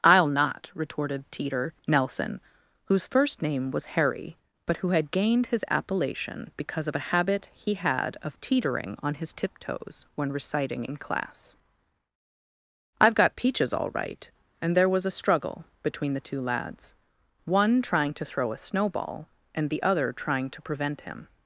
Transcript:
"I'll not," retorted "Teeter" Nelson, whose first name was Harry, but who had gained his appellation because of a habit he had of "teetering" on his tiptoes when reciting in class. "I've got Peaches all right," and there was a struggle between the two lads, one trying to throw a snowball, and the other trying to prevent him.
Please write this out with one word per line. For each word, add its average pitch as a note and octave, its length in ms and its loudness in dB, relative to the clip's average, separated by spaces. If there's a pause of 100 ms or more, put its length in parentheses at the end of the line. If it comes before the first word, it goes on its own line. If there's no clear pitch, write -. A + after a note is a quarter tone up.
"I'll E3+ 240 8
not," C#3+ 460 0
retorted C#3+ 580 -4
"Teeter" C#3 420 -2 (140)
Nelson, - 540 0 (440)
whose G3 220 2
first C#4+ 340 0
name C#3 280 -2
was C#3+ 280 -6
Harry, D#3 400 0 (280)
but E3 120 0
who F#3 120 -2
had D#3+ 220 2
gained A3+ 360 2
his - 220 0
appellation - 880 -2
because D3 300 -4
of D3+ 80 -4
a D3 140 -4
habit F3+ 440 0
he - 220 -2
had D3+ 480 0
of - 180 -6
"teetering" C#3 600 0
on D3 120 0
his D#3+ 180 -6
tiptoes - 720 -6 (100)
when C#3+ 160 -2
reciting C#3 540 -2
in D3 120 -8
class. - 580 -8 (1400)
"I've A3 160 6
got F#3 200 4
Peaches - 380 0
all - 180 -2
right," - 380 -6 (300)
and E3+ 160 0
there F#3 140 6
was F#3 160 2
a F#3+ 60 0
struggle - 540 0 (180)
between D3 300 -2
the C3+ 140 -4
two C#3 140 -4
lads, - 540 -4 (500)
one G#3 380 4
trying D3 320 0
to D#3 100 -6
throw B2 260 -2
a A2+ 60 -6
snowball, - 680 -4 (260)
and D3+ 160 -2
the D#3 140 -4
other E3+ 280 2
trying C3+ 380 -2
to - 140 -14
prevent D3 380 -4
him. - 260 -14 (180)